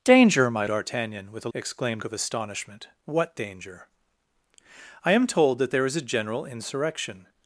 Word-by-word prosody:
"Danger, 225 - +9
my 105 -3 -1
D'Artagnan 105 -1 -4
with 110 - -12
a - - -4
exclaimed 115 -5 -4
of - - -8
astonishment, 105 -1 -5 0.2
"what 165 +2 -1
danger?" 95 -4 -11 1.2
"I 180 - +6
am 245 +4 +6
told 145 - +3
that 130 -2 0
there 135 -1 +2
is 135 - -2
a 170 - -1
general 115 -2 -3
insurrection." 120 - -5
120 Hz, 155 wpm, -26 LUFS, 105-145 Hz, 1.2 s, Danger